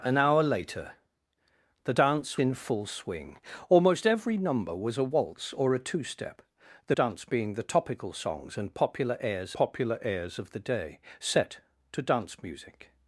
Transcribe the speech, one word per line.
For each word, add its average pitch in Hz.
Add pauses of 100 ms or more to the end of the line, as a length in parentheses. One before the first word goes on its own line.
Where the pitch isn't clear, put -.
An 127
hour 147
later 101 (880)
the 131
dance 143
in 131
full 107
swing. 78 (280)
Almost 180
every 220
number 120
was 107
a 135
waltz 131
or 131
a 127
two 135
step, - (420)
the 151
dance 127
being 110
the 110
topical 123
songs 76
and 101
popular 127
airs 95
popular 117
airs 90
of 107
the 104
day 90 (180)
set - (300)
to -
dance 123
music. - (160)